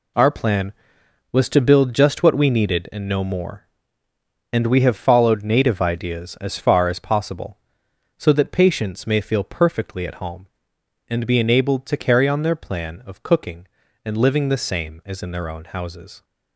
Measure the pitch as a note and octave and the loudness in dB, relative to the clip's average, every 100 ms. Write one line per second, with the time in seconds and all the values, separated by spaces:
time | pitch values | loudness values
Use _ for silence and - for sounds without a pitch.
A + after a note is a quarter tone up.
0 | _ A#2 C3+ - A2+ G2+ G2 - _ _ | _ 2 2 2 -2 -2 -4 -10 _ _
1 | _ _ _ B2+ B2+ C#3+ B2 C#3 C3+ A#2 | _ _ _ -2 2 2 6 4 4 2
2 | C#3+ - E3+ C#3 C#3+ A#2 G2+ F#2 F#2 G#2 | 2 4 0 2 0 0 0 -2 -4 -10
3 | G2 G2 F#2+ F#2+ F2 G2+ _ _ _ _ | -4 -4 -2 -4 -8 -12 _ _ _ _
4 | _ _ _ _ _ A#2+ A#2 C3 B2+ A2 | _ _ _ _ _ -2 2 4 4 2
5 | - B2 A#2 G#2+ G#2 A#2 C3+ G2 F2 E2+ | 4 4 4 2 0 2 2 0 -2 -2
6 | F2 E2+ F2+ - G2 - - F#2 F2+ F2 | -6 -8 -10 -10 -10 -2 2 2 2 -4
7 | - G#2+ - F2+ F#2 - _ _ _ _ | -2 -2 -2 -12 -12 -14 _ _ _ _
8 | _ _ - C#3+ C#3 - F#3 - G2+ F2+ | _ _ 2 2 0 2 2 2 -6 -8
9 | - G#2+ - G#2+ - - E3+ - - - | -4 -2 0 -4 -4 0 0 0 -8 -8
10 | E2+ - F#2 F2+ F#2+ _ _ _ _ _ | -8 -8 -12 -12 -20 _ _ _ _ _
11 | _ A#2+ A2+ B2 A#2 B2 C3 C3 - D3 | _ -6 0 2 4 2 2 -2 -4 -4
12 | - A#2+ C#3 D3 D#3+ E3 - F2+ E2 F2 | 2 2 2 -2 -2 -4 -6 -6 -6 -10
13 | B2+ - - E3+ - E2+ F#2 _ _ _ | -16 -16 -2 0 0 -14 -20 _ _ _
14 | A2 G#2+ B2+ C#3+ C#3 C3+ - F2+ D#2 D#2+ | -6 0 2 2 -2 -4 -4 -6 -6 -12
15 | - F#2 F2+ F2 E2 D#2+ E2 - F2 E2+ | -12 -10 -8 -6 -6 -10 -10 -8 -8 -12
16 | F2 - _ _ _ | -20 -20 _ _ _